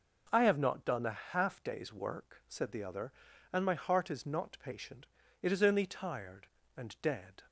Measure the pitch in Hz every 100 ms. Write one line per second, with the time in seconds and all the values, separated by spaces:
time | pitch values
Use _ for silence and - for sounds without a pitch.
0 | _ _ - 226 240 147 135 143 - 120
1 | 117 107 - 175 190 - - 104 104 107
2 | 101 - _ - _ - 127 110 98 92
3 | 120 - - - - 185 190 170 - 185
4 | 170 135 143 156 190 - - 107 - 120
5 | - _ _ _ 180 185 202 202 185 -
6 | 185 131 95 98 - _ _ - 113 -
7 | 156 117 98 - -